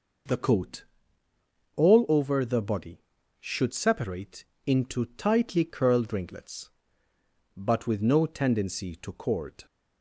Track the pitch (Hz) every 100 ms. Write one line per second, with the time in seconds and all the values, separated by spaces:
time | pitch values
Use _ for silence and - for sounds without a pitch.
0 | _ _ - 123 - 104 82 - - _
1 | _ _ _ _ _ _ _ - 165 226
2 | 226 151 139 139 123 120 101 101 87 87
3 | _ _ _ _ - - 131 - 220 220
4 | 104 90 101 - - _ - 131 127 123
5 | 117 - 208 226 233 170 165 - 127 123
6 | 113 101 90 - - - - _ _ _
7 | _ _ _ _ _ - 98 113 - 107
8 | 110 151 160 - 135 107 98 - 92 82
9 | - - - 98 71 - - _ _ _